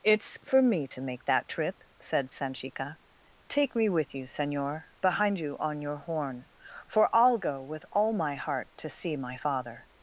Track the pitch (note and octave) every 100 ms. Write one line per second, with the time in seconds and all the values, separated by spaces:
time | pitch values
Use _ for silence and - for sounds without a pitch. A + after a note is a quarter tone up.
0 | G#3+ G#3+ - - - C4 B3+ F#3 C#3 -
1 | C3 B2 - C3 - - D#3+ - - _
2 | - D#3 C3 - C3+ C3 C3 - C#3 D#3
3 | _ _ _ _ _ - C#4 A#3 A3 E3+
4 | C#3+ C#3 B2+ - C#3+ C#3+ C#3 D#3 - _
5 | F#3 E3+ G#3 G3 D3+ C#3 D#3 D3 D3 D3
6 | D#3 D#3+ C#3 B2 - _ - - - G#3+
7 | G#3+ A3+ B3+ A#3 E3+ C#3 C3+ D#3 - G3+
8 | A3 G#3+ D#3 C#3 - C3+ - - D#3 -
9 | F3 C#3+ B2+ B2+ D3 C3+ A#2+ A#2 - _